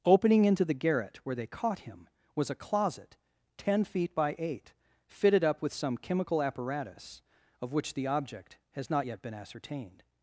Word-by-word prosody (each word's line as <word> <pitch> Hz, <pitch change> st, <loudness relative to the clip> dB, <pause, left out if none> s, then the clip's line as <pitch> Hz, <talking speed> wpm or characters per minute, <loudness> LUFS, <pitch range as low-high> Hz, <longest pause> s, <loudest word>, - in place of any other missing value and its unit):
Opening 210 Hz, +4 st, +8 dB
into 195 Hz, -2 st, +5 dB
the 155 Hz, -, +1 dB
garret 130 Hz, -7 st, 0 dB
where 130 Hz, -1 st, -4 dB
they 120 Hz, -2 st, -5 dB
caught 220 Hz, -, -3 dB
him, -, -, -17 dB, 0.3 s
was 145 Hz, -2 st, 0 dB
a 140 Hz, -, -3 dB
closet, 205 Hz, +6 st, -2 dB, 0.4 s
ten 200 Hz, +1 st, +2 dB
feet 180 Hz, -3 st, -3 dB
by 150 Hz, -1 st, +1 dB
eight, 165 Hz, -5 st, -6 dB, 0.3 s
fitted 200 Hz, -3 st, +4 dB
up 155 Hz, -1 st, +2 dB
with 150 Hz, -2 st, -2 dB
some 135 Hz, -5 st, -2 dB
chemical 180 Hz, 0 st, -1 dB
apparatus, 135 Hz, -, -5 dB, 0.4 s
of 125 Hz, +1 st, -7 dB
which 150 Hz, 0 st, -1 dB
the 135 Hz, -1 st, -3 dB
object 130 Hz, -9 st, -4 dB
has 135 Hz, -2 st, -8 dB
not 145 Hz, -4 st, +1 dB
yet 115 Hz, -6 st, -9 dB
been 115 Hz, 0 st, -9 dB
ascertained. 110 Hz, 0 st, -12 dB
150 Hz, 175 wpm, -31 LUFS, 125-180 Hz, 0.4 s, Opening